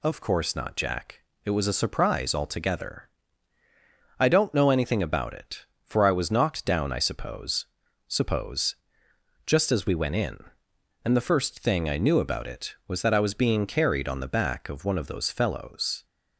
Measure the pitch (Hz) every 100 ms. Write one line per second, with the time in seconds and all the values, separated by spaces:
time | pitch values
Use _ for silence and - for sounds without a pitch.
0 | 156 - - 90 78 - - - 64 60
1 | - - _ _ - 104 101 - 110 -
2 | 185 76 64 73 73 - 92 87 - -
3 | - _ _ _ _ _ _ _ _ _
4 | _ _ 131 185 208 143 143 131 123 110
5 | 80 78 57 - - - _ _ _ 110
6 | 101 90 85 110 151 - - 87 69 62
7 | - - - - - - - _ _ _
8 | _ - - 67 52 71 - - _ _
9 | _ _ _ _ - 156 - 113 104 85
10 | 76 90 80 50 - _ _ _ _ _
11 | - 123 - 160 - - - 92 78 76
12 | 113 165 - 57 62 62 - - - 92
13 | 113 107 104 101 123 107 101 - 151 71
14 | 67 67 67 113 82 64 - 71 98 92
15 | - - - - 117 69 - - - -
16 | _ _ _